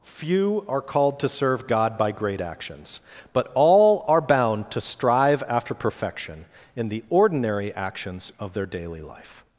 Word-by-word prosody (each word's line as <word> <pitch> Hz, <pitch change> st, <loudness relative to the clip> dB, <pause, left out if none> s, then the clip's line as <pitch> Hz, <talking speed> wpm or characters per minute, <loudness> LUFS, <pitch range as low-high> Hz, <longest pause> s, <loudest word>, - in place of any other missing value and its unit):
Few 195 Hz, +5 st, -2 dB
are 135 Hz, +1 st, -2 dB
called 140 Hz, +1 st, 0 dB
to 140 Hz, -1 st, -1 dB
serve 135 Hz, -2 st, -2 dB
God 110 Hz, -1 st, 0 dB
by 105 Hz, -1 st, +1 dB
great 100 Hz, -2 st, -5 dB
actions, 85 Hz, -3 st, -11 dB, 0.3 s
but -, -, -1 dB
all 195 Hz, +8 st, +6 dB
are 160 Hz, +2 st, +5 dB
bound 120 Hz, -8 st, +1 dB
to -, -, -4 dB
strive 135 Hz, +3 st, +2 dB
after 120 Hz, 0 st, -2 dB
perfection 80 Hz, +1 st, -7 dB, 0.3 s
in 115 Hz, -2 st, -4 dB
the 110 Hz, +2 st, -7 dB
ordinary 125 Hz, -, +2 dB
actions 95 Hz, -1 st, -8 dB
of 100 Hz, -4 st, -10 dB
their 100 Hz, -1 st, -4 dB
daily 85 Hz, -3 st, -10 dB
life. 75 Hz, -, -20 dB
120 Hz, 155 wpm, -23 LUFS, 100-145 Hz, 0.3 s, all